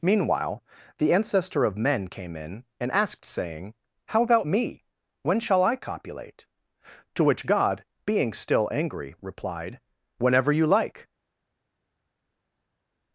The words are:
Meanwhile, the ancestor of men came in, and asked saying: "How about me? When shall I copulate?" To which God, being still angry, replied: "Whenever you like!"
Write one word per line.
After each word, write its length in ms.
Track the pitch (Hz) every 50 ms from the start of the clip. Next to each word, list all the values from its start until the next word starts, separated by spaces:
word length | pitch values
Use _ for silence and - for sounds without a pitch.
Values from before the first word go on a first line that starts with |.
| -
Meanwhile, 600 | 180 214 214 156 101 82 73 73 76 98 117 _ _ - - - - _
the 160 | _ 151 151 170
ancestor 500 | 196 220 - - 190 175 - - 151 127
of 140 | 110 95
men 300 | 101 113 139 143 110 95
came 280 | 87 - - 92 87 82
in, 300 | 80 78 80 92 117 - _ _ _
and 100 | 123 131
asked 360 | - 196 214 202 - _ -
saying: 480 | - - 104 90 85 80 78 90 107 - _ _ _ _ _ _
"How 160 | - - 220
about 260 | 240 226 233 226 190
me? 380 | 151 165 233 247 123 - - _ _ _ _ _ _ _ _ _
When 160 | 139 190 226
shall 240 | 226 - 196 185 180
I 120 | 214 262
copulate?" 680 | 254 - - 85 80 - - 78 67 58 - _ - - _ _ _ _ _ _ _ _ - - - _ _ _
To 80 | - 156
which 240 | 147 131 - -
God, 360 | 120 202 196 113 104 98 107 - _ _ _ _
being 260 | - 220 202 139 113
still 380 | 104 - - - 135 117 107 -
angry, 440 | - 131 170 170 - 82 71 69 - _ -
replied: 560 | 95 - - - 95 87 82 82 92 120 - _ _ _ _ _ _ _ _
"Whenever 320 | 127 127 127 127 123 143
you 160 | 147 156 160
like!" 400 | 156 185 226 208 - _ - - _ _ _ _ _ _ _ _ _ _ _ _ _ _ _ _ _ _ _ _ _ _ _ _ _ _ _ _ _ _ _ _ _ _ _ _ _ _ _ _ _